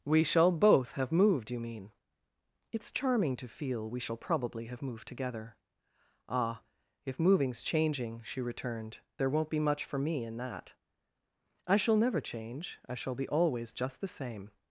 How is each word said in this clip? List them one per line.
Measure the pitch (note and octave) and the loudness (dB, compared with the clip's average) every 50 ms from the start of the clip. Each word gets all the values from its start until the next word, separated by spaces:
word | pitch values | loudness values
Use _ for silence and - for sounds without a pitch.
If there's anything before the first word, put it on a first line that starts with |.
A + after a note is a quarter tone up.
| _ | _
"We | D3 D#3 D#3 D#3 | 4 4 4 4
shall | - - E3+ E3 F#3 | 4 6 6 6 6
both | F3+ D#3 G3 G#3+ F#3 C3+ B2+ - - | 6 6 6 8 8 6 4 -2 -4
have | C#3+ C3 B2 | -4 -2 2
moved, | D#3 E3+ G3+ G#3+ F3+ C3 A2 - | 4 6 6 6 4 2 0 -4
you | B2 A#2 | -6 -4
mean?" | A#2 A#2 A#2 A2 F#2+ G#2+ _ _ _ _ _ _ _ _ _ _ _ _ _ _ _ _ | -4 -6 -8 -8 -12 -14 _ _ _ _ _ _ _ _ _ _ _ _ _ _ _ _
"It's | - G#3+ - - | -8 -8 -8 -6
charming | - - C4+ C4 B3 A#3 F#3 C#3 B2+ | -6 -2 0 0 2 2 2 0 -2
to | A#2+ B2 | -4 -8
feel | A#2 - - D3+ C3 B2+ A2+ A2 | -12 -8 -6 -4 -2 -2 -2 -4
we | A2 A#2 B2+ | -4 -6 -6
shall | - - A#2+ | -4 -6 -6
probably | - - - F3 C#3+ B2 A2+ - A2+ A#2 | -8 -2 0 0 0 0 -2 -4 -6 -8
have | A#2 B2 A#2+ | -8 -8 -6
moved | C#3+ C3+ A#2 A2 - | -6 -6 -6 -8 -10
together." | - B2 B2 C3 B2+ A#2 A2+ A2 A#2 - _ _ _ _ _ _ _ _ _ _ _ _ _ _ | -12 -8 -6 -6 -6 -6 -6 -10 -10 -14 _ _ _ _ _ _ _ _ _ _ _ _ _ _
"Ah | - A#2+ B2+ A#2+ A2+ A#2 A2+ _ _ _ _ _ _ _ _ _ | -2 0 0 0 0 -2 -6 _ _ _ _ _ _ _ _ _
if | C#3 B2+ - | -8 -4 2
moving's | D#3+ F3+ G3 E3 C#3 B2+ B2 - | 4 4 4 4 4 0 -2 -4
changing," | - - - D#3 D#3+ D#3 C#3+ C3 A#2+ A2+ A2+ A#2 A2+ | -6 0 2 2 2 2 0 -2 -4 -6 -6 -10 -10
she | - - C3 | -8 -6 -4
returned, | B2 A#2+ A#2 - - B2 A#2 A2+ A2 A2 - - _ _ _ | -4 -4 -4 -4 -6 -4 -4 -4 -6 -10 -12 -16 _ _ _
"there | - C3+ C3+ | 0 0 2
won't | C3+ D#3 D#3 D3+ | 2 2 0 0
be | D#3 D3+ | 0 0
much | D3+ D3+ D3 - - | 2 2 0 0 -2
for | - - C3+ | -4 -2 -2
me | C#3 D#3 E3+ C3+ A2+ | 0 0 0 -2 -4
in | A2+ A2+ | -4 -6
that. | A#2 B2 B2+ G#2+ - - - - _ _ _ _ _ _ _ _ _ _ _ _ _ _ _ _ _ _ | -6 -6 -6 -6 -8 -10 -14 -20 _ _ _ _ _ _ _ _ _ _ _ _ _ _ _ _ _ _
I | - F#3+ | 2 2
shall | G#3 - - A3 | 2 4 4 4
never | G#3+ A3 B3+ A#3 D#3 | 4 4 2 0 -2
change | - - - A2+ A2 A2+ A#2+ D3 F3 - - - - - | -4 -4 -8 -8 -8 -8 -8 -8 -10 -10 -14 -16 -8 -8
I | B2 | -8
shall | - - C3+ B2+ | -4 -4 -4 -2
be | A#2 C3+ - | -4 -2 0
always | - D#3 F3+ D#3+ B2+ A#2 A#2 - | 2 2 2 2 2 -2 -6 -6
just | - - B2 C3+ - _ | -6 -6 -6 -6 -4 _
the | - | -8
same. | F#3+ - - C#3 B2 A2+ G#2 G2 A2 _ _ _ _ | -8 -6 -6 -6 -6 -6 -8 -12 -14 _ _ _ _